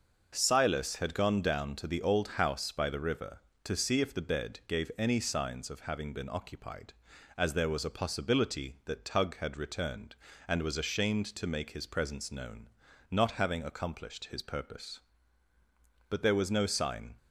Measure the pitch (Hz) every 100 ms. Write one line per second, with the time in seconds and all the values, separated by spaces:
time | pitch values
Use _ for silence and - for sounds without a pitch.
0 | _ _ _ - - 127 127 71 67 -
1 | 85 - 101 101 87 73 71 71 80 85
2 | 90 104 104 - 80 67 - - 73 69
3 | 80 78 50 - _ _ - 95 - 131
4 | 135 - 78 78 57 - - 82 80 -
5 | 113 120 - 78 65 62 - 71 - 76
6 | 76 69 65 73 - - - 50 - -
7 | _ - - - 87 76 80 78 82 -
8 | - - 71 131 113 73 67 - - 78
9 | - 95 92 - 78 69 76 - 82 64
10 | - - - - - 87 80 76 - -
11 | 104 107 101 - 92 76 73 78 - -
12 | 73 71 - 67 62 55 57 _ - -
13 | _ 95 113 - 92 85 73 - 87 76
14 | - - - - - 71 - - - -
15 | _ _ _ _ _ _ _ _ _ _
16 | _ 101 107 101 95 104 101 - 71 57
17 | 57 - _